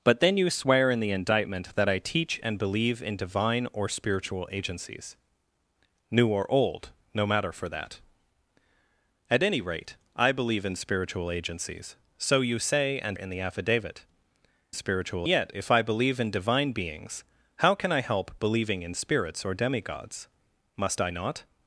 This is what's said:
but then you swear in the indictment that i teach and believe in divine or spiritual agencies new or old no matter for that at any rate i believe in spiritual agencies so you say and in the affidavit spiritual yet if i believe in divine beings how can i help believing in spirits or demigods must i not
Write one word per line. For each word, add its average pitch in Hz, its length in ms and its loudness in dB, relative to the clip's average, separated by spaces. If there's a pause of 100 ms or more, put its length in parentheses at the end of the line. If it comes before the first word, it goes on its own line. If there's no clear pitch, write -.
but 117 160 6
then 190 180 6
you 180 120 4
swear 131 400 4
in 120 100 2
the 107 120 0
indictment 98 640 0
that 101 140 4
i 95 100 2
teach - 420 -2
and 110 160 -2
believe 113 460 0
in 104 140 -4
divine 110 540 0
or 101 160 -2
spiritual 95 640 -2
agencies - 640 -8 (920)
new 117 180 6
or 101 240 0
old 110 380 2 (240)
no 104 140 0
matter 104 240 2
for - 180 -8
that - 320 -10 (1300)
at 127 140 4
any 190 180 0
rate 85 340 -8 (200)
i 127 160 4
believe 117 340 0
in 92 120 -2
spiritual 90 540 -4
agencies 85 680 -8 (200)
so - 220 2
you 120 200 0
say 139 400 0
and 98 200 -6
in 95 160 -8
the 92 100 -6
affidavit 95 640 -2 (720)
spiritual 92 540 -4
yet 156 280 0
if 101 180 -2
i 117 100 8
believe 120 380 0
in 107 180 0
divine 123 360 2
beings 82 500 -8 (320)
how 180 180 4
can 190 180 0
i 139 100 2
help 98 380 -2
believing 107 420 0
in 87 120 -8
spirits 98 520 -4
or 95 80 -2
demigods 98 720 -4 (480)
must 98 240 -2
i 90 100 2
not 87 340 -6 (240)